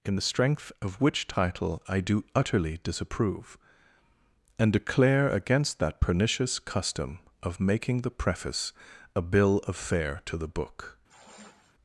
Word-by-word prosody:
In 100 - -1
the 95 - -1
strength 135 +4 +1
of 95 +1 -7
which 145 +3 +3
title 90 -2 -2
I 95 - +1
do 105 +2 +1
utterly 105 - +1
disapprove - - -3 1.0
and 110 -1 +4
declare 135 +6 +4
against 135 +3 +1
that 75 -1 -1
pernicious 115 +8 +2
custom 85 -5 -4 0.2
of 85 +2 -6
making 115 +6 +1
the 125 - -2
preface - - -3 0.4
a - - 0
bill 100 +3 +4
of 95 - -4
fare 80 -6 -2
to - - -5
the 80 -1 -6
book. - - -9
100 Hz, 135 wpm, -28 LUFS, 90-125 Hz, 1.0 s, and